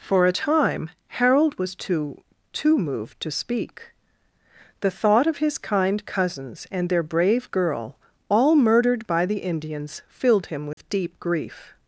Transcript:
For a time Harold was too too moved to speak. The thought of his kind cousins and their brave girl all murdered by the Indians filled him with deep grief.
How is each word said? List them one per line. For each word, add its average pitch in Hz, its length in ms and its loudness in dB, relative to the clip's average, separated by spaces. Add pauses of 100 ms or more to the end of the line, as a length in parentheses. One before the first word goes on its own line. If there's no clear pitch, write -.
For 185 240 2
a 180 80 2
time 180 600 -2 (160)
Harold 269 520 2
was 185 160 -4
too 151 480 -4 (300)
too 302 260 2
moved 131 400 -4
to 156 140 -6
speak. - 560 -6 (880)
The 190 120 0
thought 220 360 4
of 320 120 -2
his 302 200 -2
kind 196 460 0
cousins 165 680 -6
and 180 180 -2
their 175 140 2
brave 180 480 0
girl 139 480 -2 (320)
all 262 240 4
murdered 233 520 4
by 170 180 0
the 208 140 -2
Indians 156 680 -6
filled 220 400 0
him 147 200 -6
with - 220 -12
deep 190 300 -4
grief. - 560 -6 (120)